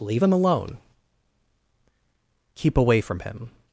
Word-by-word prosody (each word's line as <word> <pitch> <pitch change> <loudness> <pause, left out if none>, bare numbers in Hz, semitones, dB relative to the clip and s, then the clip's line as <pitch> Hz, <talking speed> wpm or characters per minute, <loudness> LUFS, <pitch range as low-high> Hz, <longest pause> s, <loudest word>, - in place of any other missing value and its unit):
Leave 110 - -1
them 195 - +4
alone. 175 - 0 1.8
Keep 155 - -2
away 120 -4 +4
from 95 -4 -5
him." 115 +4 -14
120 Hz, 115 wpm, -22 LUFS, 110-160 Hz, 1.8 s, them